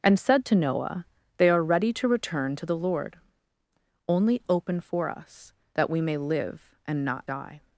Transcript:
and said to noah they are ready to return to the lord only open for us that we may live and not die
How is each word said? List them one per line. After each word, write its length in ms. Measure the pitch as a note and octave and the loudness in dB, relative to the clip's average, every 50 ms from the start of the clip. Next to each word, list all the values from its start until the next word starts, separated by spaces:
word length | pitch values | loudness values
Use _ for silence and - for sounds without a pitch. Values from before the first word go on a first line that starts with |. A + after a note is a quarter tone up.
| - | 6
and 160 | G3+ G3 F#3+ | 4 4 4
said 260 | - - C4 C#4+ B3+ | 4 4 2 2 4
to 100 | - A3 | 2 2
noah 500 | F#3 D#3 C3+ - B2+ C3 - - F3+ E3+ _ _ _ _ _ _ | 2 2 2 0 -2 -4 -4 -6 -8 -10 _ _ _ _ _ _
they 120 | - F3+ F3 | 2 4 4
are 140 | F3 E3+ E3 | 4 4 2
ready 300 | D#3+ E3+ F3 G3 A#3 A3+ | 2 2 2 2 0 -2
to 140 | - - | -2 0
return 480 | B3 A#3+ A#3 - - E3+ D3 C3+ C3+ C#3+ | 0 0 0 -2 -4 -4 -2 -2 -2 -4
to 100 | - - | -6 -4
the 120 | E3 E3+ | -4 -4
lord 400 | E3 F3 F#3 F3+ D3 C#3 - - - _ _ _ _ _ _ _ _ _ _ _ _ _ _ _ _ _ | -2 -2 -2 -2 -4 -6 -8 -12 -18 _ _ _ _ _ _ _ _ _ _ _ _ _ _ _ _ _
only 340 | - F3 F3+ G#3 A3+ B3 B3 _ | 0 2 2 4 2 2 0 _
open 340 | - F3+ F3 - - F3+ F3 | 0 0 0 0 -2 -4 -4
for 280 | - _ - F3 E3 - | -4 _ -4 -4 -2 -4
us 440 | - - - _ - - - - _ _ _ _ _ | -6 -8 -14 _ -20 -20 -20 -20 _ _ _ _ _
that 160 | - D#3 - | -2 -2 0
we 100 | E3 E3 | 0 -2
may 160 | D#3+ D#3+ D3+ | 0 -2 -2
live 580 | D3 C#3+ D3 D#3+ D3+ A2 F2+ - E3 _ _ _ _ _ | -4 -2 -2 -2 -2 -2 -6 -8 -12 _ _ _ _ _
and 180 | - D3+ D3 C#3 | -4 -4 -2 -2
not 240 | C3 B2+ C3+ - | -4 -4 -6 -8
die 380 | - C3+ C#3 C#3 D3 D3+ D3+ _ _ _ | -10 -10 -10 -10 -14 -18 -20 _ _ _